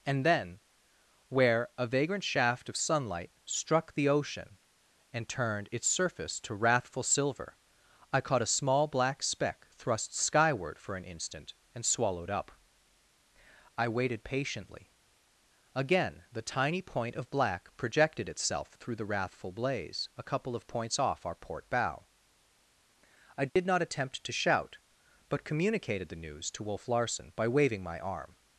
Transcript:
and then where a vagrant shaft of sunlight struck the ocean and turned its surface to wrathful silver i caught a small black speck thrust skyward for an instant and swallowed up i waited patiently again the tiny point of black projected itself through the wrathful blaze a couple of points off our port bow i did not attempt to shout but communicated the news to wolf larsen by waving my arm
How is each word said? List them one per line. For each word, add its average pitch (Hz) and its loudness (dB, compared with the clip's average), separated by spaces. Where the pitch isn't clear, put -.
and 139 0
then 107 2
where 120 6
a 123 0
vagrant 160 0
shaft 123 0
of - -8
sunlight 107 0
struck - 0
the 143 4
ocean 143 0
and 113 -6
turned 107 -2
its 120 -2
surface - 0
to - -6
wrathful 120 2
silver - 0
i 135 4
caught 127 2
a - 2
small 139 4
black 135 0
speck - -2
thrust - -2
skyward 143 2
for 101 -8
an 92 -8
instant 82 -12
and 117 -10
swallowed 92 0
up 98 -2
i 120 2
waited 120 -2
patiently - -8
again 131 0
the 110 -6
tiny 147 0
point 120 -6
of - -8
black 117 0
projected 131 0
itself - -4
through - -10
the 110 -6
wrathful 95 -6
blaze 117 -4
a 117 -12
couple 135 -4
of 113 -8
points 113 -2
off 110 0
our 85 -4
port - -10
bow 110 0
i 135 0
did 175 2
not 180 2
attempt 139 -4
to - -8
shout - 2
but - -4
communicated 151 -2
the 87 -10
news 78 -8
to - -10
wolf 104 -6
larsen 120 0
by 110 0
waving 120 2
my 85 -8
arm 87 -8